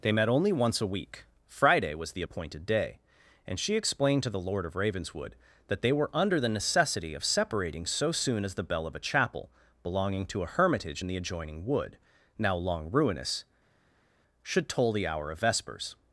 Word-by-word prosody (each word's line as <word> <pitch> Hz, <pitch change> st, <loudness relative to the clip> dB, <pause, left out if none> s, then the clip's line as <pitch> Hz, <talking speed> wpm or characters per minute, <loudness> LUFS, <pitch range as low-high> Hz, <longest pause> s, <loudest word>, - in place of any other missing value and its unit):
They 110 Hz, -, +3 dB
met 110 Hz, +1 st, +4 dB
only 150 Hz, +12 st, +4 dB
once 120 Hz, -, +2 dB
a 110 Hz, -, +1 dB
week, 95 Hz, -2 st, -8 dB, 0.2 s
Friday -, -, +5 dB
was 80 Hz, +1 st, -8 dB
the -, -, -5 dB
appointed 75 Hz, +2 st, -8 dB
day, 110 Hz, +2 st, 0 dB, 0.4 s
and 95 Hz, -, -6 dB
she 210 Hz, -, +1 dB
explained 140 Hz, -10 st, +3 dB
to 125 Hz, -, -2 dB
the 100 Hz, -, -4 dB
Lord 95 Hz, +1 st, -3 dB
of 85 Hz, -, -9 dB
Ravenswood 95 Hz, -3 st, -3 dB, 0.3 s
that -, -, -3 dB
they 120 Hz, -, +3 dB
were 145 Hz, +1 st, +2 dB
under 180 Hz, +1 st, +3 dB
the 120 Hz, -4 st, +1 dB
necessity 95 Hz, -6 st, +2 dB
of -, -, -8 dB
separating 85 Hz, +1 st, +1 dB
so 145 Hz, -, +1 dB
soon 120 Hz, -9 st, +1 dB
as 95 Hz, -2 st, -5 dB
the 105 Hz, -, -3 dB
bell 80 Hz, -1 st, -3 dB
of -, -, -10 dB
a -, -, -9 dB
chapel, -, -, +1 dB, 0.3 s
belonging 95 Hz, +2 st, -2 dB
to -, -, -4 dB
a -, -, -6 dB
hermitage -, -, +2 dB
in 95 Hz, -, -6 dB
the 90 Hz, 0 st, -4 dB
adjoining 85 Hz, -3 st, -7 dB
wood, -, -, -2 dB, 0.4 s
now 105 Hz, -3 st, +1 dB
long 85 Hz, -3 st, -3 dB
ruinous, -, -, +1 dB, 1.0 s
should 190 Hz, -4 st, 0 dB
toll 125 Hz, -5 st, +2 dB
the 105 Hz, -3 st, -1 dB
hour 80 Hz, -1 st, -4 dB
of 80 Hz, -, -10 dB
vespers. -, -, 0 dB
100 Hz, 195 wpm, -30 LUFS, 85-120 Hz, 1.0 s, Friday